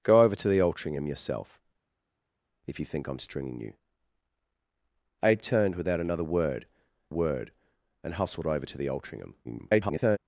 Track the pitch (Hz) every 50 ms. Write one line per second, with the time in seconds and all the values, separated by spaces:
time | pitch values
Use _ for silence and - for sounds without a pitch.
0 | _ - 110 113 117 110 98 - - 104 98 95 92 87 80 - - 80 76 71
1 | 73 73 69 - - - 67 53 50 - - _ _ _ _ _ _ _ _ _
2 | _ _ _ _ _ _ _ _ _ _ _ _ _ - 73 - 76 - - 76
3 | 67 - 67 65 - - - 73 67 65 62 60 57 53 - _ _ _ _ _
4 | _ _ _ _ _ _ _ _ _ _ _ _ _ _ _ _ _ _ _ _
5 | _ _ _ _ - 110 110 107 - - 127 110 104 98 87 90 80 90 87 85
6 | 85 85 85 82 85 78 85 87 82 73 65 57 - _ _ _ _ _ _ _
7 | _ _ 76 82 82 78 71 64 55 55 _ _ _ _ _ _ _ _ _ _
8 | - 80 82 87 95 - - - 76 80 78 73 65 - - 65 69 67 67 69
9 | - - - 52 50 50 - _ _ - 58 57 - - 107 107 98 104 73 -
10 | - 110 104 - _